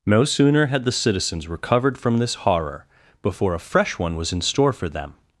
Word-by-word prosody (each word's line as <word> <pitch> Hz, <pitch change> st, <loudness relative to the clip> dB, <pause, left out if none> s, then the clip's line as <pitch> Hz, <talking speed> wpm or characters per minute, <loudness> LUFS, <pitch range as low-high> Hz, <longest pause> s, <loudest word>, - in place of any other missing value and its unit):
No 105 Hz, +5 st, +5 dB
sooner 145 Hz, +1 st, +4 dB
had 140 Hz, -2 st, -2 dB
the 125 Hz, -, 0 dB
citizens 95 Hz, -9 st, -1 dB
recovered 120 Hz, -, 0 dB
from 120 Hz, -2 st, 0 dB
this 120 Hz, 0 st, 0 dB
horror 75 Hz, -3 st, -2 dB, 0.3 s
before -, -, -2 dB
a -, -, -4 dB
fresh -, -, 0 dB
one 85 Hz, -2 st, -3 dB
was 80 Hz, +2 st, -4 dB
in 90 Hz, -, -4 dB
store 140 Hz, +9 st, +2 dB
for 90 Hz, -, -7 dB
them. 75 Hz, -2 st, -10 dB
110 Hz, 200 wpm, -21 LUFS, 85-135 Hz, 0.3 s, No